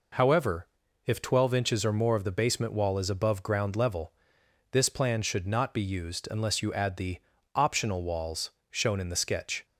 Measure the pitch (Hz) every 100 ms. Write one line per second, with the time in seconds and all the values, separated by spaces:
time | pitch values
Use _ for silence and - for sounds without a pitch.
0 | _ - 131 165 123 85 - _ _ _
1 | - 113 - 127 131 127 120 113 110 107
2 | 117 113 98 95 117 - 113 104 101 98
3 | 92 92 110 101 - 104 101 101 123 90
4 | 78 _ _ _ _ _ _ 131 131 -
5 | 131 113 101 104 92 110 131 113 98 95
6 | 85 85 - 107 110 - 104 - 101 92
7 | 92 87 _ _ _ - 147 - 117 92
8 | 87 82 80 82 - _ _ - 120 101
9 | 90 87 - 92 - - -